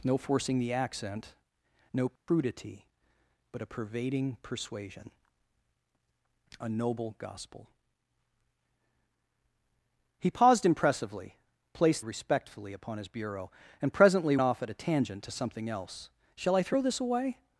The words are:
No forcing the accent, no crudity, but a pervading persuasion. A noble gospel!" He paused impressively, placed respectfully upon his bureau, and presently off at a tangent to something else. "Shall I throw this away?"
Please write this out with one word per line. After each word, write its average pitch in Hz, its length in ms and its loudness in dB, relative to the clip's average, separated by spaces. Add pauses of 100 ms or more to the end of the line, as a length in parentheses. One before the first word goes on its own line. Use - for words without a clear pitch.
No 131 140 2
forcing 131 400 0
the 120 160 -2
accent, 120 640 -6 (580)
no 127 160 0
crudity, 117 800 -4 (640)
but 120 100 -10
a 107 60 -8
pervading 127 760 -4
persuasion. - 720 -10 (1500)
A 117 100 -6
noble 113 480 -4
gospel!" - 520 -14 (2500)
He 180 120 2
paused 240 340 6
impressively, 107 720 2 (360)
placed 160 320 2
respectfully 110 680 -4
upon 107 260 -10
his 98 100 -10
bureau, 101 420 -8 (300)
and 139 140 -2
presently 175 460 8
off 127 220 2
at 113 60 -8
a 107 40 -10
tangent 120 520 -2
to 110 60 -12
something 113 380 -6
else. 95 400 -10 (260)
"Shall 185 200 0
I 185 80 4
throw 269 180 2
this 254 200 -2
away?" 247 400 -2 (180)